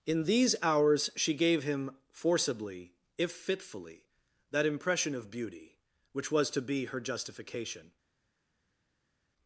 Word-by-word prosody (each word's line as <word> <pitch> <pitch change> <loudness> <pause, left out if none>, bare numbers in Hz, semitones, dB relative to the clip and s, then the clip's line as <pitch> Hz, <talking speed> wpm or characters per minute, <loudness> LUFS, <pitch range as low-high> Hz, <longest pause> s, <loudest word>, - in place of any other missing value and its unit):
In 160 +1 +1
these 230 +7 +5
hours 150 -2 +5
she 160 - +2
gave 165 -1 +4
him 135 -2 -3 0.2
forcibly 105 - -1 0.2
if 175 +1 0
fitfully 175 - -7 0.4
that 150 +1 +2
impression 155 +1 +1
of 120 -6 -8
beauty 115 -5 -10 0.3
which 140 +2 -5
was 150 -3 +3
to 140 - -2
be 135 0 -2
her 130 +1 -6
justification. 120 - -7
145 Hz, 120 wpm, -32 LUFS, 125-165 Hz, 0.4 s, these